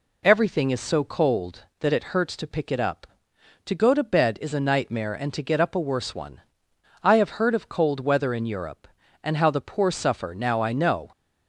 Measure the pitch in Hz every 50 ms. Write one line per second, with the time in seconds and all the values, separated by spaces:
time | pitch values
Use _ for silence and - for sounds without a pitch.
0 | _ _ _ _ - 185 214 208 226 196 - 160 135 135 127 123 - - 170 156
1 | 139 _ - - 160 139 120 101 90 90 - - - _ _ _ - 147 147 120
2 | - - - 185 175 - - - 165 - - 160 143 - 139 123 117 95 80 _
3 | - _ _ _ _ _ _ _ _ - _ _ _ - 190 160 214 240 269 285
4 | 262 - - 165 131 117 104 - - 147 151 143 139 139 139 139 - - 120 113
5 | 107 107 107 - 139 147 - - 139 - 156 151 165 - - 185 156 135 135 127
6 | - - - 87 73 71 67 - _ _ _ _ _ _ _ _ _ _ _ _
7 | - 180 214 226 202 - - - 220 240 226 214 - _ - - 165 151 143 131
8 | 127 139 139 139 139 127 120 117 113 113 107 95 87 78 71 _ _ - _ _
9 | _ _ _ _ - 156 156 151 165 156 139 139 - - - - 196 185 170 -
10 | - 143 120 - - 85 87 95 120 123 117 113 110 113 117 135 165 170 113 82
11 | 76 - _ _ _ _ _ _ _